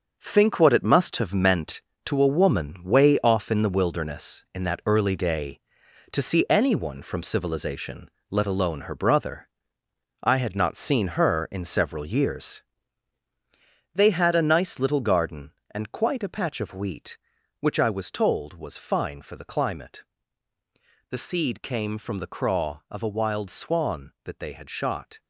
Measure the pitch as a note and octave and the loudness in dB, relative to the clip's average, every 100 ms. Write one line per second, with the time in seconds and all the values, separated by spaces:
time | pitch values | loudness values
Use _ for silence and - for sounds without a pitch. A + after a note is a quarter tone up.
0 | _ _ - G#3 G#3+ - D#3 A#2+ G#2+ D#3 | _ _ 0 4 4 6 6 6 6 4
1 | - - G2 G2 F#2+ F2+ D#2 - _ _ | 4 -2 -2 4 4 4 0 -6 _ _
2 | - C#3 C#3 D3 F#3+ G2 D2 F2+ F2+ B2+ | -4 2 2 4 4 4 -2 -8 2 6
3 | D3 D3 A#2+ A2+ - G#2+ G#2+ F#2 F2+ E2 | 6 6 4 2 2 0 2 2 0 0
4 | D#2 D2 - - _ F#2 F2+ E2+ - G#2+ | -4 -4 -6 -8 _ -6 -4 -2 2 2
5 | G2 F#2+ F2+ D#2+ C#2+ C2+ _ _ _ _ | 2 0 0 0 -4 -10 _ _ _ _
6 | _ - - E3+ - D#3+ C4+ E3 D#2+ C2+ | _ -2 2 2 4 2 2 0 -4 -8
7 | - F2 - G#2 E2 D#2+ D#2 C#2 - C2+ | -6 -4 -2 -2 -2 -2 -4 -6 -10 -12
8 | D2+ _ _ G2+ G2+ F#2+ F2+ D2+ - D2+ | -16 _ _ -2 0 0 0 -2 -8 -2
9 | G2+ D3 C#2+ C2+ _ _ _ _ _ _ | 2 2 -2 -12 _ _ _ _ _ _
10 | _ _ - C3 B2 G2+ F2 - - C3+ | _ _ -2 0 -2 0 0 0 0 0
11 | F#2 D#3 D#3 D#2+ D#2+ F#2+ F2 - D#2 D#2+ | 0 2 2 2 -2 -6 -2 0 0 -2
12 | D2+ A#2 A#2 C#2 - - _ _ _ _ | -4 -2 -2 -2 -8 -10 _ _ _ _
13 | _ _ _ _ _ _ _ _ _ F#3 | _ _ _ _ _ _ _ _ _ 2
14 | G#3 E3 F3 E3+ D#3 E3 F#3 - C3 C#3+ | 4 4 2 4 4 4 2 -2 0 2
15 | G#2 F2+ E2 D2+ C#2+ _ _ G#2 G#2+ - | 4 2 2 -6 -14 _ _ -8 -8 -2
16 | A3+ C4+ F#3 - F3+ - G2+ F#2 G2+ D2 | -2 -2 -6 -4 -6 -4 -8 -4 -6 -6
17 | - - _ _ _ _ D3+ - A#2+ G2 | -12 -18 _ _ _ _ -2 2 0 0
18 | - - G#3+ F2+ D2 E2 D2+ - - F#3 | -6 -2 0 0 -6 -12 -12 -12 -4 -2
19 | F#2+ C#2+ - - - - B2+ E2 B1+ - | -2 -8 -14 -16 -6 -2 -2 -4 -12 -20
20 | _ _ _ _ _ _ _ _ _ _ | _ _ _ _ _ _ _ _ _ _
21 | _ B2 - F3+ D3 G#2 - A#2+ G#2+ G#2+ | _ -8 -4 -2 -2 -4 -6 -4 -2 -6
22 | - G2+ F2 - A#2+ F#2 D#2 D2+ _ G#2 | -6 -6 -6 -4 0 0 -2 -6 _ -6
23 | A2+ G#2 A2 G#2+ G2+ - - E3 C3+ D#2 | -4 -2 -2 -2 -6 -8 -4 -2 -2 -4
24 | C#2 _ - - D#2+ C#2 C#2 - C3+ D#2+ | -10 _ -14 -10 -10 -12 -12 -6 -4 -6
25 | - - | -10 -20